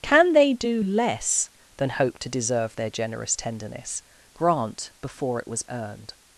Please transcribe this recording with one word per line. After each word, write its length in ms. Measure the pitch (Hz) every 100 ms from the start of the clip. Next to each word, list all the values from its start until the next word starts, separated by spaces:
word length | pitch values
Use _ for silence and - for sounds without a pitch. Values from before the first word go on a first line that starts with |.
Can 320 | - 294 349
they 200 | 311 285
do 300 | 247 240 233
less 680 | 190 208 233 113 - - - _ _ -
than 140 | 135
hope 280 | - 131 -
to 100 | 127
deserve 460 | 127 117 120 113
their 140 | - 110
generous 460 | - 113 113 113
tenderness, 680 | - 117 113 107 120 - - _ - _
grant 580 | - 170 156 110 - - _
before 380 | 139 - 135 117
it 80 | -
was 160 | 120 -
earned? 440 | 123 107 110 107 - _